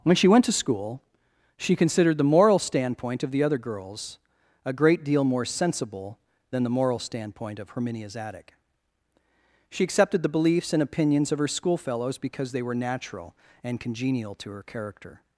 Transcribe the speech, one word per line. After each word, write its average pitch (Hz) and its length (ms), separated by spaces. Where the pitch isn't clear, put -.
When 175 120
she 190 120
went 233 180
to 240 60
school, 110 520
she - 180
considered 165 420
the 147 60
moral 180 340
standpoint 127 640
of 139 80
the 139 140
other 147 160
girls 104 580
a 131 80
great 156 300
deal 143 200
more 127 220
sensible 107 720
than 127 140
the 120 80
moral 127 260
standpoint 107 640
of 101 120
Herminia's 113 440
attic. 107 400
She - 140
accepted 190 400
the 160 60
beliefs 165 440
and 156 80
opinions 147 500
of 151 60
her 147 100
schoolfellows 135 680
because 131 340
they 127 120
were 120 120
natural 123 600
and 120 200
congenial 117 540
to - 160
her 101 120
character. 104 580